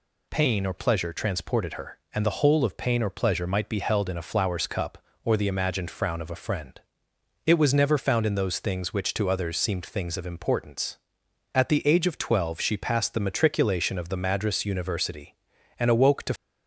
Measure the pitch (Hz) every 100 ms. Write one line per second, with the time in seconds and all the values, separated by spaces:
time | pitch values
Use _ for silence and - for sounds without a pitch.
0 | _ _ _ - 143 107 95 92 - 104
1 | 85 - 107 92 - 117 87 - 73 -
2 | _ 117 104 - 147 156 117 - 123 120
3 | 107 - 113 90 87 101 104 104 - 104
4 | 98 85 - 104 95 87 - - 78 -
5 | _ _ 113 107 101 95 92 92 87 -
6 | 95 82 82 82 - 90 69 - _ _
7 | _ _ _ _ - 165 147 143 143 147
8 | - 117 107 98 95 - 104 92 90 101
9 | - - 98 92 87 85 - 95 - 104
10 | 87 80 85 85 - 117 78 69 - -
11 | _ _ _ _ _ 131 131 151 147 170
12 | 165 - - 104 82 82 - 104 - 117
13 | - 110 101 - 156 - 120 90 - 92
14 | 85 92 92 98 104 - 104 92 90 85
15 | - 78 71 _ _ _ _ _ 120 117
16 | 135 139 - 120 _ _